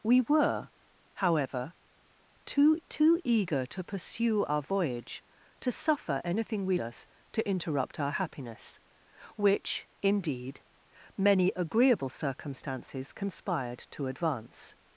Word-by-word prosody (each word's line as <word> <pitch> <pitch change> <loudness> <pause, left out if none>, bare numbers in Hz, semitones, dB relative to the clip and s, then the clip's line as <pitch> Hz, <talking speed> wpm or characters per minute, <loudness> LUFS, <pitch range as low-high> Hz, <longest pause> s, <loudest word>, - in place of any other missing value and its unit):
We 245 +3 +6
were, 295 +5 +2 0.5
however, 150 -4 0 0.7
too 305 +3 +5
too 330 +3 +5
eager 195 - +2
to 185 +4 -6
pursue 210 +3 0
our 150 0 0
voyage 145 -8 -2 0.4
to 250 - 0
suffer 250 - 0
anything 200 +2 -1
we 185 -1 +2
us 115 +1 -6 0.3
to 220 - 0
interrupt 165 -8 -1
our 140 0 0
happiness, 135 -11 -5 0.6
which, 200 -1 +2 0.2
indeed, 150 -10 0 0.6
many 195 -2 +5
agreeable 185 - +3
circumstances 135 -1 -5
conspired 175 - -3
to 140 - -5
advance. 130 -3 -4
180 Hz, 110 wpm, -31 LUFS, 135-210 Hz, 0.7 s, We